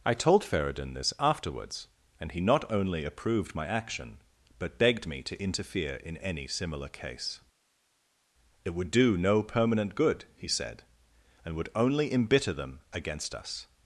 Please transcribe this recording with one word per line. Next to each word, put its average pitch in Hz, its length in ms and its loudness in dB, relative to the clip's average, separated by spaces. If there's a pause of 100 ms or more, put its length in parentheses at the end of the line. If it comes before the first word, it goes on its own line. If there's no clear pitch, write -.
I 120 120 4
told 190 280 6
Feridun 69 500 -2
this 65 260 -2
afterwards, 76 680 -2 (320)
and 80 120 -6
he 85 100 -4
not 120 300 4
only 92 340 0
approved 104 480 -2
my 78 140 -4
action, 90 500 -6 (400)
but 87 220 -8
begged 117 260 4
me 69 180 -6
to - 180 -8
interfere 92 560 -2
in 82 200 -10
any 78 300 -6
similar 76 400 -6
case." - 520 -10 (1300)
It 92 60 -4
would 87 200 -4
do 117 260 6
no 101 260 4
permanent 110 520 0
good," 143 300 2 (100)
he 87 120 -12
said," 57 360 -4 (600)
and 82 100 -6
would 80 200 -4
only 135 380 2
embitter 123 400 4
them 67 280 -8 (120)
against 80 420 -6
us. - 320 -12 (180)